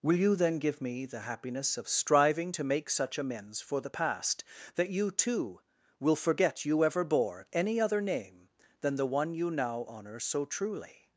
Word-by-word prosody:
Will 165 +4 +4
you 200 +2 +5
then 170 -3 +2
give 150 -1 -1
me 125 0 -5
the 120 -3 -10
happiness 125 +4 -2
of - - -8
striving 155 +4 +5
to 165 -4 -3
make 140 +2 0
such 135 - 0
amends 110 -6 -5
for 140 -1 -3
the - - -8
past, - - -1 0.3
that 175 +2 +1
you 200 +2 0
too, 190 - 0 0.4
will 155 +3 +3
forget 165 +3 +2
you 155 +2 +3
ever 180 +3 +2
bore 95 - 0
any 210 +7 +1
other 210 -1 +2
name 95 - -5 0.3
than 140 -1 0
the 135 0 +1
one 145 +5 -1
you 170 +1 -1
now 120 -6 -2
honor 110 0 -13
so 145 +5 -1
truly?" 210 - -6
150 Hz, 190 wpm, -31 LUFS, 125-175 Hz, 0.4 s, you